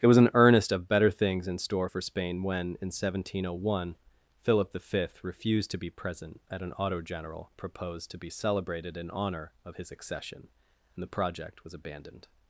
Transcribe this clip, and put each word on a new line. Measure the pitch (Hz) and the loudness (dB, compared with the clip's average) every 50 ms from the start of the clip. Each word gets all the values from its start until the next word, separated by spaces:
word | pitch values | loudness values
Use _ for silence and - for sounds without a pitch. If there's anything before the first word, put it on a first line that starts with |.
It | 117 | 10
was | 120 120 | 10 10
an | 123 120 113 - | 10 10 8 8
earnest | 120 120 120 120 110 101 - | 8 10 10 10 8 6 2
of | 101 92 90 - | -2 -2 0 2
better | 107 101 107 104 | 4 6 6 4
things | 92 - 104 98 92 92 90 | 4 2 0 0 0 -2 -4
in | 92 90 90 | -4 -6 -4
store | - - 104 92 90 | -4 -4 -2 -2 -2
for | 85 - 92 | -4 -4 -6
Spain | - - _ 98 90 87 90 90 95 | -8 -4 _ -4 -4 -2 -4 -4 -2
when, | 98 92 90 90 90 85 - | -2 -2 -2 -2 -4 -6 -6
in | 95 92 | -8 -8
seventeen | - - - 98 92 98 90 - - 98 92 | -6 -4 -4 -2 -2 -4 -6 -4 -6 -4 -4
oh | 90 87 | -4 -6
one, | 90 95 107 104 92 87 87 85 _ _ - _ _ _ _ _ _ _ | -4 -2 -2 0 0 -2 -6 -8 _ _ -20 _ _ _ _ _ _ _
Philip | - 113 104 98 - | 2 2 2 2 -2
the | - 92 | -6 -12
Fifth | - - - 98 87 - - - - | -8 -4 -2 -2 -2 -2 -6 -10 -12
refused | 92 87 - - 110 110 107 104 - | -12 -10 -6 -2 0 0 0 0 -4
to | - 90 | -6 -8
be | 90 85 | -8 -10
present | _ - - 92 90 - - 78 - - _ _ | _ -8 -8 -8 -8 -8 -12 -14 -16 -18 _ _
at | 92 87 | -10 -8
an | 92 90 - | -8 -8 -4
auto | - 98 95 92 85 | -4 -2 -2 -2 -4
general | 80 - 90 82 80 80 80 82 80 _ _ | -6 -6 -8 -8 -8 -10 -12 -12 -14 _ _
proposed | - - 87 _ - 92 87 85 85 - - | -12 -12 -12 _ -8 -10 -8 -8 -10 -12 -12
to | - 87 | -12 -12
be | - 82 | -12 -12
celebrated | - - - 107 104 98 87 90 85 85 80 87 80 | -10 -4 -2 0 0 0 -2 -4 -6 -6 -8 -8 -10
in | 85 87 85 | -8 -10 -8
honor | - 98 101 98 90 80 76 76 _ _ _ | -4 -4 -2 -2 -4 -6 -10 -12 _ _ _
of | - - | -16 -12
his | - 135 - | -12 -12 -14
accession, | - - - - - - - - - - - - _ _ _ _ _ _ _ _ _ | -14 -16 -10 -8 -8 -8 -8 -12 -14 -16 -20 -20 _ _ _ _ _ _ _ _ _
and | - | -12
the | 90 90 - | -12 -8 -4
project | - 95 90 85 82 80 82 _ - _ | -4 -4 -4 -4 -8 -12 -14 _ -18 _
was | 80 | -16
abandoned. | 82 76 - 80 73 73 71 - - 87 - _ _ _ _ | -16 -14 -14 -14 -14 -14 -16 -18 -20 -20 -20 _ _ _ _